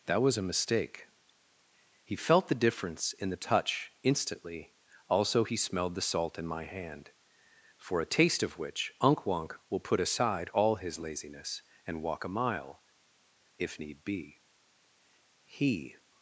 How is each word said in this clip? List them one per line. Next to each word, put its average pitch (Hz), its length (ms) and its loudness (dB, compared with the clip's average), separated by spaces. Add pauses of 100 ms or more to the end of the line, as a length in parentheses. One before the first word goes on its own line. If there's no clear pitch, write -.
That 95 140 4
was 127 160 4
a 95 100 -2
mistake. - 600 -2 (960)
He - 120 -4
felt 170 320 6
the 147 80 2
difference 110 580 0
in 98 160 -4
the 90 80 -2
touch - 540 0 (100)
instantly. 85 720 -2 (360)
Also 104 340 4
he 110 160 0
smelled 90 380 -2
the 92 60 -4
salt 85 380 -2
in 82 80 -6
my 80 180 -6
hand, 80 460 -12 (680)
for - 220 -2
a - 160 -2
taste 165 280 4
of 90 140 -4
which - 440 -8
Unk 143 240 6
Wunk 82 300 -4 (140)
will 98 100 0
put 104 200 0
aside 92 500 0
all 107 260 4
his 87 240 -8
laziness 76 640 -10 (220)
and 82 180 -6
walk 80 200 -4
a 92 60 -6
mile, 95 520 -4 (760)
if - 220 -6
need 76 260 -12
be. 85 360 -8 (1040)
He 92 540 -2 (240)